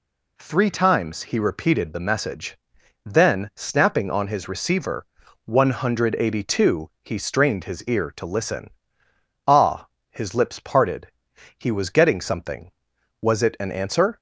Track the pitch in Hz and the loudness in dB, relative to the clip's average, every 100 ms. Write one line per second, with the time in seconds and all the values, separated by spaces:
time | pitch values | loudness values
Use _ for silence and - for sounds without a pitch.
0 | _ _ _ _ - 156 208 - 190 143 | _ _ _ _ -2 0 0 2 2 2
1 | 82 - - 117 104 - 160 135 82 85 | 0 -10 -6 -2 -2 0 0 0 -2 -4
2 | 90 107 - 76 - - _ _ _ _ | -2 -2 -4 -8 -12 -14 _ _ _ _
3 | 104 104 175 98 101 - - - 143 127 | 0 4 4 2 -4 -10 -4 2 2 0
4 | 98 92 101 104 87 92 - 185 110 64 | -2 -2 -2 -6 -6 -8 -2 -2 -2 -8
5 | _ _ - _ - 120 135 117 127 117 | _ _ -20 _ 0 4 4 2 -2 0
6 | 117 - 113 104 101 - 202 87 78 _ | 0 2 -2 -2 -4 2 2 2 -8 _
7 | - 104 - 135 143 98 87 87 - 113 | -8 -6 -2 0 0 0 -6 -8 -2 -2
8 | 76 - 85 101 - 67 - _ _ _ | -2 -8 -4 -4 -4 -8 -8 _ _ _
9 | _ _ _ _ - 143 92 76 - _ | _ _ _ _ 4 6 6 0 -14 _
10 | _ - 104 117 113 - - 135 104 - | _ -10 -4 0 0 -2 0 2 2 -2
11 | - _ _ _ - _ 131 101 92 - | -12 _ _ _ -20 _ -4 -2 0 4
12 | 165 95 - 87 - 64 - _ _ _ | 4 2 -4 -6 -6 -12 -14 _ _ _
13 | _ _ 110 110 113 - 98 - 98 - | _ _ -2 2 0 0 -8 -6 -4 0
14 | 196 - | 0 0